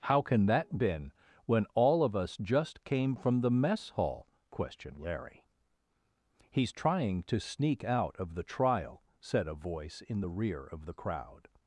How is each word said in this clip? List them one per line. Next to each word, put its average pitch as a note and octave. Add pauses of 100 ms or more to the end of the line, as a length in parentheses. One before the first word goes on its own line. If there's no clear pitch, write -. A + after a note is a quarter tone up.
"How C#3
can A2
that B2+
been, D#2+ (340)
when A2+
all D3
of G#2
us F#2
just B2+
came C3
from B2
the B2
mess C#3
hall?" C2+ (220)
questioned -
Larry. D#2 (1040)
"He's B2+
trying B2
to -
sneak -
out A2+
of F2
the E2+
trial," B2 (180)
said G2
a D#2
voice D#2
in G#2
the F#2
rear F2
of D#2
the E2+
crowd. - (180)